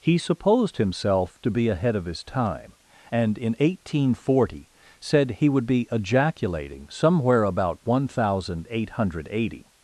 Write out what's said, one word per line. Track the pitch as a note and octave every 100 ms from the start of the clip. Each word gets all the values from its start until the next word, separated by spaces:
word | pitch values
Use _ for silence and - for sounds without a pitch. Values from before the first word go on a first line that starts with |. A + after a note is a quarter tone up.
He | - E3+
supposed | - E3+ G3 A#3 G#3+ -
himself | G2+ - G#2 F#2+ F#2 -
to | B2+
be | A2 A#2
ahead | F2+ A#2+
of | G#2
his | F2 E2
time, | - C3 A2+ C#2 - - _ - -
and | A#2+ A2 G#2
in | A2+ A2+
eighteen | D3+ F#3 - D3+ C#3
forty | A#2 - C3+ A2+ D2 - _ - _
said | - D3+ C3
he | G#2+ D3
would | C3+ A#2+
be | B2+ A#2
ejaculating | A#2 F#2+ B2+ D3+ - G#2+ E2 C#2+ C#2 D2
somewhere | - D#3 F3 B2 A#2+
about | G#2 F#2 F2+ D#2+ A#2
one | B2+ C3+
thousand | - G#2+ G2 F2+ E2 D#2+
eight | A2+ G#2+
hundred | - G2+ D#2+ C#2+
eighty. | G#2+ A2 C#2+ - _